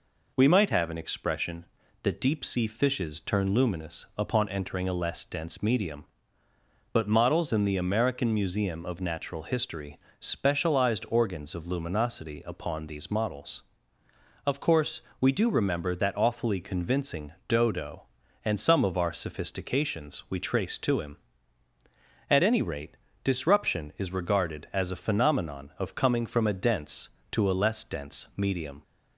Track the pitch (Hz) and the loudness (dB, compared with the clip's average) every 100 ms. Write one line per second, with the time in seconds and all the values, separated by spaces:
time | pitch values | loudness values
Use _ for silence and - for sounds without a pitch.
0 | _ _ _ - 135 180 208 95 82 82 | _ _ _ 4 6 6 4 2 0 -4
1 | - - 85 78 - 85 - _ _ _ | -6 -4 -2 -2 -4 -8 -12 _ _ _
2 | 101 90 131 156 - 123 110 - 143 - | -2 0 0 0 -2 -2 -2 0 0 0
3 | 82 76 - 101 98 107 131 85 78 - | -4 -6 -2 0 2 2 2 0 -6 -10
4 | - - 107 110 104 98 92 92 92 90 | -10 -6 0 2 2 -2 -2 -2 -2 -2
5 | 85 80 - 85 80 - 107 123 87 73 | -2 -4 -6 -6 -6 -2 0 0 -2 -8
6 | - _ _ _ _ _ _ _ _ 113 | -14 _ _ _ _ _ _ _ _ -2
7 | 101 110 123 160 160 107 101 95 90 104 | 4 4 6 2 2 2 2 2 2 2
8 | 127 123 120 107 98 98 101 82 87 87 | 0 0 0 2 0 0 -2 -4 -6 -4
9 | 90 82 - 82 78 123 - 82 73 - | -4 -4 -6 -8 -4 -4 -4 -6 -10 -14
10 | - _ - - 139 143 165 143 127 107 | -20 _ -6 0 0 0 0 2 2 0
11 | - 117 110 85 73 90 85 87 82 101 | 0 0 2 -2 -6 -6 -2 -2 0 0
12 | 120 - 78 76 - 85 90 78 78 76 | 0 -4 -8 -10 -10 -8 -6 -6 -6 -8
13 | - 107 107 71 - - _ _ _ _ | -4 -2 -2 -6 -12 -14 _ _ _ _
14 | _ _ _ _ - 139 - 160 151 - | _ _ _ _ -4 0 4 4 2 -6
15 | - _ 131 135 226 151 98 87 90 90 | -12 _ 2 4 2 4 2 0 -2 0
16 | 101 101 113 - 117 98 - 92 87 135 | 0 2 0 2 -2 -2 0 -2 0 -2
17 | - 80 76 - - 113 117 87 73 80 | -2 -8 -10 -14 0 2 2 0 -6 -12
18 | - _ _ _ 110 104 - 165 101 87 | -18 _ _ _ -2 0 4 4 4 2
19 | 87 - 95 - 104 - - 131 151 80 | 0 0 -6 -4 -4 -4 -2 -2 -2 -6
20 | 73 - - 92 - 120 92 - - 131 | -10 -12 -6 -6 0 -2 -2 -2 0 -2
21 | 73 73 _ _ _ _ _ _ _ _ | -2 -12 _ _ _ _ _ _ _ _
22 | _ _ _ 143 185 240 92 73 76 - | _ _ _ 2 4 2 0 -4 -8 -16
23 | _ _ - 131 - 202 - - 76 - | _ _ 0 0 4 2 2 -4 -6 -6
24 | 92 92 87 101 87 76 - 98 90 90 | -4 -2 2 2 0 -6 -6 -4 -2 -2
25 | - 104 135 139 80 71 71 - 95 - | 0 2 2 0 -4 -8 -12 -6 -6 0
26 | 131 120 117 120 110 95 120 95 73 - | 0 0 0 0 0 2 0 0 -2 -6
27 | - _ _ - 98 92 104 113 - 76 | -6 _ _ 0 2 2 0 0 -6 -8
28 | 71 - - - 101 87 76 71 _ _ | -4 -4 -4 -2 0 0 -6 -10 _ _
29 | _ | _